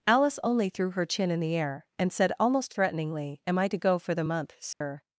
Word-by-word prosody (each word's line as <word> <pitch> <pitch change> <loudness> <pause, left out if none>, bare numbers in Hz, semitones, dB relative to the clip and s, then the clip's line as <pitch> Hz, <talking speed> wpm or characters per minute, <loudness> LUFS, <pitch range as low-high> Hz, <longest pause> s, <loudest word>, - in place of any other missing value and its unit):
Alice 275 +6 +6
only 230 -4 +2
threw 185 0 -2
her 180 -1 -1
chin 185 +3 0
in 170 -1 0
the 165 0 -1
air, 150 -2 -3
and 185 0 +2
said 190 -1 +3
almost 250 +4 +2
threateningly, 155 -6 -2
"Am 180 +1 +2
I 190 +1 +3
to 200 -2 -3
go 185 0 +4
for 175 0 -3
the 165 -1 -1
month, 160 -2 -3
sir?" 145 -1 -7
180 Hz, 230 wpm, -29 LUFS, 160-195 Hz, -, Alice